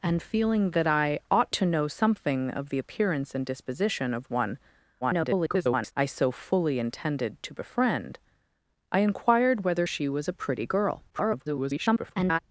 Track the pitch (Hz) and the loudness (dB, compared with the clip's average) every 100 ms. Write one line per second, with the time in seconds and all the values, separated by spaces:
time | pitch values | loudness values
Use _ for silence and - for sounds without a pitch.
0 | 175 170 - 214 220 220 196 165 165 151 | 0 -2 -2 0 2 2 2 2 2 2
1 | 151 147 _ 202 - - 180 165 151 - | 2 -2 _ 2 2 0 2 2 0 2
2 | 220 208 151 131 131 - 143 135 - - | 2 2 0 0 -2 -4 -4 -4 -6 -2
3 | 208 147 139 135 131 131 - 135 208 - | 0 0 -2 -4 -4 -6 -6 -2 -2 0
4 | 127 120 - 120 104 123 _ _ _ _ | -2 -4 -4 -2 -2 -4 _ _ _ _
5 | 127 175 151 185 165 190 139 120 - - | -2 0 0 0 0 0 2 0 -2 -2
6 | 139 - 131 - - 185 160 131 117 - | -2 0 -2 -2 -2 0 2 0 -4 -4
7 | 156 143 117 - - - - - 247 135 | -4 -2 -4 -6 -14 -12 -8 0 0 0
8 | 67 - _ _ _ _ _ _ _ 190 | -6 -14 _ _ _ _ _ _ _ 2
9 | 208 196 - 233 254 240 180 170 175 - | 2 2 4 4 4 2 0 0 -2 -2
10 | 143 143 147 - - 120 117 190 202 - | -2 -2 -4 -4 -4 -2 0 0 0 -2
11 | - - 208 214 151 143 135 - - 220 | -8 -4 -2 -2 -2 -4 -2 0 2 0
12 | - - 185 165 _ | 0 -2 0 0 _